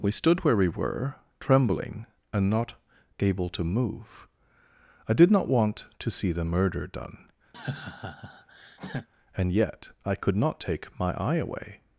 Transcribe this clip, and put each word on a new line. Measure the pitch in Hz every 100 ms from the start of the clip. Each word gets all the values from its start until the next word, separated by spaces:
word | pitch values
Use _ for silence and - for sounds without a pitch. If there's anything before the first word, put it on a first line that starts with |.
We | 101
stood | - 160 175
where | 156
we | 107 92
were, | - 58 50 135 - _ _
trembling | - 135 123 80 - 104 113 _ _
and | 104 98
not | 110 117 - _ _ _ -
able | 98 95 90
to | -
move. | 85 104 123 - - - - _ _ _ _ _ _ _ -
I |
did | 120 175
not | 202 -
want | 127 107 - - _
to | 117
see | - 95
the | 85
murder | 82 87 95 85 76
done, | - - - - _ _ - - 143 - - 101 - - - _ - - - 190 - - _ _ -
and | 92
yet | 92 95 - - - -
I |
could | 98 - 95
not | 151 -
take | - 80 - -
my | 90 -
eye | 101 165
away. | 107 - - 101 _